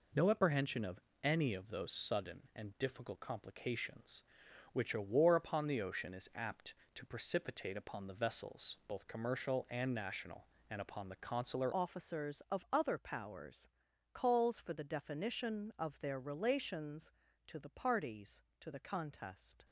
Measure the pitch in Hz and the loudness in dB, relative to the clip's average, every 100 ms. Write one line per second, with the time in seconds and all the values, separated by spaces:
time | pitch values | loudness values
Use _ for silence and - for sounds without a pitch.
0 | _ 139 180 220 180 143 139 123 98 95 | _ 4 6 8 6 6 2 0 -2 -4
1 | _ _ 143 165 139 95 104 92 90 - | _ _ 2 4 4 2 -2 -2 0 0
2 | - 107 87 87 - - 107 - 131 - | 2 2 0 -10 -12 -8 -8 -2 -2 -2
3 | 123 95 - 117 107 - 127 117 - - | -8 -8 -6 -6 -6 -6 -2 -2 -4 -8
4 | - - _ - - - - 127 117 113 | -12 -12 _ -20 -20 -20 -4 -2 0 -2
5 | 101 120 170 170 - 156 151 131 95 - | 2 8 8 8 4 0 2 2 0 -2
6 | 85 92 - - 113 - - - - - | -4 -6 -6 -4 -6 -6 -14 -16 -16 -16
7 | - 120 - - - - 98 98 - 104 | -8 -4 0 2 0 -4 -4 -4 -6 -8
8 | 98 95 117 - - - - - - 101 | -6 0 0 0 -4 -8 -10 -10 -6 -8
9 | - 113 117 127 - 131 - 120 131 120 | -6 -4 0 0 2 0 0 -2 0 0
10 | 95 - 87 - - _ _ 104 98 - | -2 -4 -8 -12 -16 _ _ -6 -4 -6
11 | 95 92 - 120 123 131 131 185 180 180 | -6 -8 -2 0 0 2 2 2 0 -2
12 | - 160 147 143 - 190 - 285 302 170 | -6 -4 -4 -6 -4 -4 2 2 2 -2
13 | - 127 104 92 73 - - _ _ _ | -4 -6 -6 -10 -12 -14 -18 _ _ _
14 | _ - 254 240 233 233 - 151 147 156 | _ 2 4 6 4 0 -6 -6 -2 -4
15 | - 147 208 - 233 214 208 - 160 - | -2 -2 -2 -2 -2 -4 -6 -4 -4 -2
16 | 143 135 131 147 220 277 - 165 151 151 | -2 -2 -4 0 2 2 0 -4 -4 -8
17 | - _ _ _ - 156 143 - 254 226 | -12 _ _ _ -12 -10 -10 -4 2 2
18 | 143 107 101 - _ _ 165 139 - 185 | 0 -6 -12 -14 _ _ -10 -10 -4 -2
19 | 156 - 98 95 - - - | -2 -6 -8 -8 -16 -18 -20